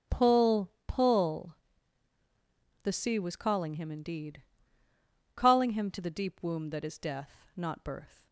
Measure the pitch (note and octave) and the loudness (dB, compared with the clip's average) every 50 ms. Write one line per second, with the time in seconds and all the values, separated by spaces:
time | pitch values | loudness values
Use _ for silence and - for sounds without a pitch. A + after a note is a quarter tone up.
0 | _ _ - - B3 A#3+ A#3+ A#3+ A#3 A3+ A3 G#3+ F#3+ - _ _ _ - - - | _ _ 0 4 4 6 6 6 6 4 4 2 0 -4 _ _ _ -6 0 2
1 | B3+ B3+ A#3+ G#3 F3+ D#3+ D#3 - - E3+ - _ _ _ _ _ _ _ _ _ | 4 4 6 4 2 0 -2 -6 -10 -14 -20 _ _ _ _ _ _ _ _ _
2 | _ _ _ _ _ _ _ _ _ _ _ _ _ _ _ _ _ G3+ F#3+ - | _ _ _ _ _ _ _ _ _ _ _ _ _ _ _ _ _ -6 -4 -2
3 | - A#3+ A3+ G#3+ F3+ F3 - - - A3 G#3 F#3+ E3+ D#3 D#3 D3+ E3 D#3 D3+ D3+ | -2 -2 -2 -2 -2 -4 -10 -4 -2 -2 0 0 -2 -4 -6 -8 -8 -8 -8 -10
4 | D3+ - E3+ D#3 D3+ D3+ D3 D3 - _ _ _ _ _ _ _ _ _ _ _ | -8 -8 -8 -8 -8 -10 -14 -16 -20 _ _ _ _ _ _ _ _ _ _ _
5 | _ _ _ _ _ _ _ - - B3 B3+ B3+ B3+ B3 G#3 G#3+ G#3 G3+ - - | _ _ _ _ _ _ _ 4 6 6 6 6 4 0 0 -2 -4 -4 -6 -6
6 | F3 F3 D#3 - G3 F#3 _ - - E3+ E3 D#3+ D#3 D3+ D3 D3+ D3+ D#3 - - | -8 -6 -6 -4 -6 -6 _ -6 -6 -4 -4 -4 -4 -6 -6 -6 -6 -8 -10 -8
7 | - D#3 C#3 C#3 C#3+ - - - - - _ F#3 F3 D#3+ D3+ - _ - C3+ - | -8 -6 -6 -6 -10 -12 -18 -20 -20 -16 _ -8 -6 -6 -6 -8 _ -10 -10 -10
8 | - - - _ _ _ | -12 -18 -20 _ _ _